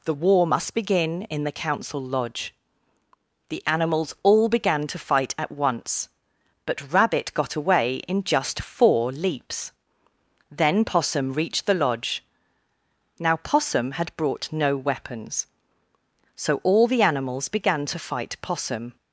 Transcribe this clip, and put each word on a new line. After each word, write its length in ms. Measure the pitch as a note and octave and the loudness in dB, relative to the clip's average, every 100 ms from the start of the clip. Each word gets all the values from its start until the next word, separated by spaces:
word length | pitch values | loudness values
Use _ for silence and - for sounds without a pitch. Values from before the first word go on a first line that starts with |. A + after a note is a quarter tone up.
The 100 | - | -4
war 320 | C#3+ F3 F#3+ E3+ | 0 4 4 4
must 260 | C#3 - | 2 0
begin 540 | A#3 G3+ F#3 D#3+ E3+ G3+ | -6 0 0 0 -4 -6
in 140 | D3+ | -4
the 80 | D3 | -4
council 500 | - D#3+ D3 - C#3+ | -4 -4 -4 -4 -8
lodge. 520 | C3 C3 A#2 - - _ _ _ _ _ _ _ _ _ _ | -4 -2 -2 -6 -12 _ _ _ _ _ _ _ _ _ _
The 120 | D#3+ - | -4 -2
animals 480 | D#3+ E3 D#3+ D#3 - | 0 2 0 -2 2
all 240 | G3 G#3+ A3 | 4 6 6
began 400 | A3+ G3 D3+ D3+ | 2 2 0 -2
to 180 | E3+ | -8
fight 300 | - C#3 C3+ - | 0 0 0 -6
at 140 | D#3 | -8
once, 560 | C#3+ C#3 A#2 - - - _ _ _ _ _ | 0 0 0 -6 -8 -8 _ _ _ _ _
but 280 | - - C#3 | -6 -6 2
Rabbit 400 | F3 A3 D3+ - | 2 4 0 -2
got 220 | - C#3+ | -4 -2
away 420 | D#3 D3+ F3 A#2+ C3 - | -2 2 2 2 -2 -2
in 160 | F#3+ | -4
just 380 | F#3+ C#3+ C3+ - | 0 0 0 -8
four 500 | - - A#3 A#2+ A#2+ | -12 4 4 6 0
leaps. 600 | C3+ F#3 C3+ _ - - _ _ _ _ _ _ _ _ | -2 -4 -4 _ -12 -12 _ _ _ _ _ _ _ _
Then 340 | D3 D#3 F#3+ | 0 2 4
Possum 480 | A3 F3 - D3 C3+ | 2 0 0 -2 -2
reached 320 | C3+ E3 - - | -2 -4 -2 0
the 60 | |
lodge. 500 | F#3 C#3 A#2 A#2+ - _ _ _ _ _ _ _ _ _ _ | 2 2 0 -4 -8 _ _ _ _ _ _ _ _ _ _
Now 160 | E3 | 0
Possum 580 | E3 - G3+ - B2+ B2 | 0 0 0 2 -2 -2
had 220 | C#3 E3 | -4 -6
brought 380 | - D3+ - - | -2 -2 -2 -6
no 240 | D#3 C#3+ C#3 | 0 0 0
weapons. 680 | C#3 C3 - A#2 A2 - - _ _ _ _ _ _ _ _ | -2 -4 -6 -12 -8 -8 -8 _ _ _ _ _ _ _ _
So 260 | - - D3 | -8 -4 0
all 240 | F#3 G#3 A3+ | 2 4 4
the 140 | B3 | 4
animals 480 | F#3+ C#3+ C3 B2+ - | 2 2 -4 -6 -4
began 360 | G#3+ G3 D#3 C#3+ | -2 0 0 -4
to 120 | D#3 | -6
fight 380 | - C3 A#2+ - | -6 -6 -6 -10
Possum. 520 | - F3 - A2+ A#2+ - _ | -6 -6 -4 -6 -6 -14 _